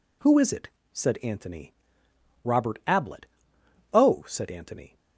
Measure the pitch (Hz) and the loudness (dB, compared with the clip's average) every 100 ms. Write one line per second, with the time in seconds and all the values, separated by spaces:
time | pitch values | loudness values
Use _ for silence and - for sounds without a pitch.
0 | _ _ 285 294 262 - - _ _ - | _ _ 4 4 4 -2 -12 _ _ -4
1 | 135 113 117 101 90 82 - _ _ _ | -2 -2 -6 -8 -10 -14 -16 _ _ _
2 | _ _ _ _ 120 120 117 104 - 190 | _ _ _ _ -2 -2 -2 -6 -2 -2
3 | 110 - - _ _ _ _ _ _ 214 | -2 -14 -20 _ _ _ _ _ _ 4
4 | 262 - - - 101 87 87 95 - _ | 4 2 -6 -10 -10 -10 -14 -16 -18 _
5 | _ | _